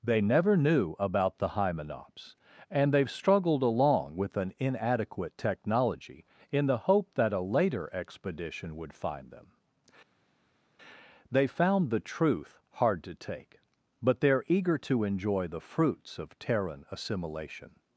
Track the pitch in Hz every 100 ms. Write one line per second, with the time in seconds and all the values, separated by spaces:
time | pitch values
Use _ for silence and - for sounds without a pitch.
0 | - 113 101 139 185 196 147 160 87 -
1 | 101 98 95 _ 95 104 98 82 76 67
2 | - - - _ _ - - 143 143 143
3 | 135 - - 196 175 147 127 113 143 117
4 | 69 82 98 - 92 - 131 127 113 123
5 | 104 - 85 - 113 92 104 117 123 85
6 | - 71 _ _ _ 143 143 123 - 202
7 | 196 - 110 98 92 127 190 113 78 92
8 | 87 - 98 82 82 - 85 80 78 -
9 | 85 71 64 62 - _ _ _ _ -
10 | _ _ _ _ _ _ _ _ - -
11 | - - _ 131 135 - 180 196 143 107
12 | - - 160 92 69 _ _ - 120 92
13 | 92 82 - 87 - _ _ _ _ _
14 | 117 117 143 135 - 185 180 151 - 127
15 | 104 98 104 98 87 80 - - 160 -
16 | - - 78 - - 113 92 71 - 92
17 | - 98 82 78 78 - 73 _ _